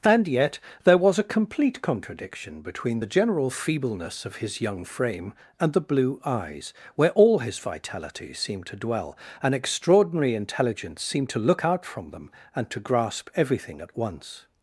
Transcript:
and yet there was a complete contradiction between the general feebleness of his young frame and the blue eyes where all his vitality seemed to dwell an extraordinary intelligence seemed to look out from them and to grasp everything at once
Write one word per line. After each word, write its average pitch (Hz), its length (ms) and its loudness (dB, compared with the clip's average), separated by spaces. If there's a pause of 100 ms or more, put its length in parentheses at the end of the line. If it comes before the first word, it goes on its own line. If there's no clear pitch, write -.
and 220 240 6
yet 139 300 2 (260)
there 185 140 10
was 185 220 6
a 208 120 -2
complete 240 520 2
contradiction 92 760 -6
between 113 400 -2
the 107 140 -4
general 180 380 2
feebleness 120 720 -4
of - 120 -10
his 107 240 -6
young 101 240 -4
frame 104 500 -4 (240)
and 156 140 2
the 143 80 2
blue 131 440 0
eyes 85 480 -4 (220)
where 156 160 4
all 214 280 6
his 117 200 -6
vitality 78 760 -10
seemed 98 340 -8
to 107 100 -12
dwell 104 400 -4 (260)
an 135 100 2
extraordinary 165 840 2
intelligence 104 640 -4
seemed 139 280 -2
to 113 100 -2
look 160 240 2
out 175 200 0
from 82 260 -12
them 76 200 -16 (240)
and 120 160 -4
to - 80 -8
grasp 117 560 -2
everything 127 460 -2
at - 160 -12
once 98 500 -8 (160)